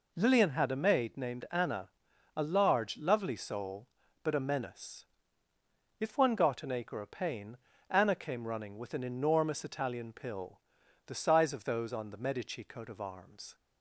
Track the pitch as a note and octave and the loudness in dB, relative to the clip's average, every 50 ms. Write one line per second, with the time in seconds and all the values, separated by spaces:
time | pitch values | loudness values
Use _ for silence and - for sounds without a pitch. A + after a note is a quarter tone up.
0 | _ _ _ D#3+ F#3+ B3 C4 B3 G#3+ D#3+ B2+ D#3 D3 A#2+ C3 C3+ D#3 G3+ F#3+ C3+ | _ _ _ 2 4 6 6 6 6 4 4 2 2 2 2 2 4 4 4 4
1 | A#2+ A2 - C#3 C3 B2 B2 B2 - - - F3 F3+ D3+ A#2 F#2+ F#2+ - _ _ | 2 -2 -4 -4 -4 -4 -4 -6 -8 -4 -2 0 0 0 -2 -4 -6 -10 _ _
2 | _ _ _ _ _ _ _ D#3+ D3 D3+ E3+ G3 G3+ F#3 C#3 A#2+ A2 - - - | _ _ _ _ _ _ _ -4 -2 2 2 4 6 6 4 4 2 -4 -8 -4
3 | D3+ E3 G3+ A3 G3+ D#3+ A#2+ G2 - - A2 G2+ G2+ F#2+ F#2+ G2+ A#2 _ _ _ | 2 2 2 2 2 -4 -4 -6 -6 -6 -4 -4 -4 -4 -6 -10 -12 _ _ _
4 | _ _ _ _ _ D#3+ D3 C#3+ C3+ C3+ C#3+ C#3 A2 F#2 F#2 - - - - - | _ _ _ _ _ -2 -2 0 0 0 -2 -2 -2 -6 -10 -14 -16 -16 -16 -18
5 | _ _ _ _ _ _ _ _ _ _ _ _ _ _ _ _ _ _ _ _ | _ _ _ _ _ _ _ _ _ _ _ _ _ _ _ _ _ _ _ _
6 | A3 G#3+ - - C4+ B3 A#3 - F3 D3 B2+ - - C3+ B2+ B2 A2+ - C3+ A2+ | -8 -4 2 4 4 4 6 4 4 4 4 0 -4 -2 -2 -2 -2 -4 -6 -8
7 | G#2 _ - - F#3 E3+ C3 G#2 G2+ G#2 A#2+ - _ _ _ _ _ _ - F#3+ | -8 _ -6 -4 -4 -4 -4 -6 -8 -12 -14 -16 _ _ _ _ _ _ 2 4
8 | G#3+ G#3 F#3 - - - C3 A#2 A#2 A2+ A2+ A2 G#2+ G2+ G2+ G#2+ A#2+ - - C#3 | 4 4 2 0 -2 -6 -6 -4 -4 -4 -4 -4 -6 -8 -8 -10 -8 -6 -6 -4
9 | B2+ B2+ B2 B2+ C#3 D3+ D#3+ D#3+ D#3 D#3 D3 - - C#3+ - - C3+ B2+ B2 A#2+ | -4 -4 -4 0 2 4 4 4 4 2 -2 -6 -8 -10 -6 -4 -4 -4 -4 -6
10 | A#2 A2+ A2 - - B2 G#2+ F#2+ F#2 - - _ _ _ _ _ _ _ _ _ | -8 -10 -12 -10 -8 -6 -6 -6 -8 -8 -12 _ _ _ _ _ _ _ _ _
11 | _ - - - - F#3 D#3+ D#3+ D#3+ D#3 D3 A2+ - - A#2 A#2 A#2 A2 B2 A2 | _ -10 -10 -2 4 6 6 6 6 4 0 -6 -4 -2 -2 -2 -2 -4 -6 -6
12 | G#2+ G#2 G#2 G2+ A#2 C3+ C3+ B2+ A#2 - - - - _ - C3 A2+ A2+ G#2+ F#2+ | -6 -8 -8 -4 -4 -2 -2 -2 -4 -6 -10 -12 -12 _ -12 -14 -12 -12 -8 -8
13 | G#2 F#2+ F#2 F#2 F2+ F#2+ G#2 G2+ - - - _ _ _ _ _ | -8 -8 -8 -12 -18 -20 -20 -18 -18 -18 -18 _ _ _ _ _